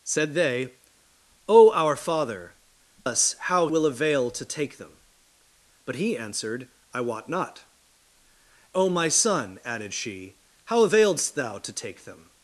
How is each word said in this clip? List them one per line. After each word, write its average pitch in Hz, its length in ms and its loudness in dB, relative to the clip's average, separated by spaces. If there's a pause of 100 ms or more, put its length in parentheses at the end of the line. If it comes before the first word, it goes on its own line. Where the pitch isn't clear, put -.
Said 151 300 -2
they, 127 420 -2 (720)
'O 220 240 10
our 160 240 2
father, 120 600 -4 (480)
us - 360 0
how 175 280 0
will 156 200 0
avail 135 440 0
to - 140 -10
take 147 320 -8
them.' - 220 -20 (840)
But 123 120 -8
he 190 200 -4
answered, 113 520 -8 (240)
'I 127 100 -6
wot 113 260 -6
not.' 170 360 -8 (1080)
O 185 160 2
my 170 180 0
son," 143 560 0
added 107 300 -8
she, 95 440 -12 (280)
"how 233 200 4
availedst 202 500 2
thou 113 240 -6
to - 140 -12
take - 320 -12
them?" 85 260 -20 (140)